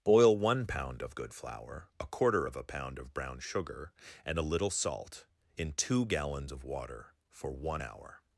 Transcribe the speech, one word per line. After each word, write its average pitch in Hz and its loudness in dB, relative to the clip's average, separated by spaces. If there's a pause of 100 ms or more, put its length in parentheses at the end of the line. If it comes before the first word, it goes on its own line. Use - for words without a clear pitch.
Boil 110 10
one 113 2
pound 65 -6
of - -8
good 58 -8
flour, 60 -12 (100)
a - -8
quarter 107 4
of 67 -4
a 67 -8
pound 65 -8
of 60 -12
brown 65 -6
sugar, - -6 (320)
and 80 -2
a 82 2
little 82 2
salt, - -4 (320)
in 80 -2
two 123 2
gallons 71 -2
of 65 -12
water, 65 -8 (160)
for - -8
one 76 -4
hour. - -12 (140)